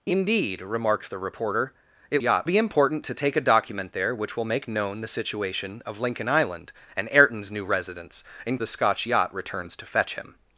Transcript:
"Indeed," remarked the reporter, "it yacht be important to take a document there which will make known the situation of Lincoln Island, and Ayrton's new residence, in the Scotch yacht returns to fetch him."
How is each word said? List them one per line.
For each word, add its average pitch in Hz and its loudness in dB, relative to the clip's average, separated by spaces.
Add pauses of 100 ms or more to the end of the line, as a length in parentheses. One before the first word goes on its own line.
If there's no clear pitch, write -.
"Indeed," 180 2
remarked 107 0
the 98 -8
reporter, 107 -2 (340)
"it 143 0
yacht 117 2
be 175 2
important 151 2
to 120 -6
take 143 0
a 135 0
document 107 2
there 98 0
which 107 -4
will 117 -2
make 117 -2
known 107 -2
the 110 -6
situation 101 -4
of 107 -8
Lincoln 120 -2
Island, 110 0 (240)
and 104 -4
Ayrton's 117 6
new 104 -4
residence, 90 -4 (200)
in 123 -2
the 117 -2
Scotch - 2
yacht 113 2
returns 90 -6
to - -14
fetch - 0
him." - -12 (200)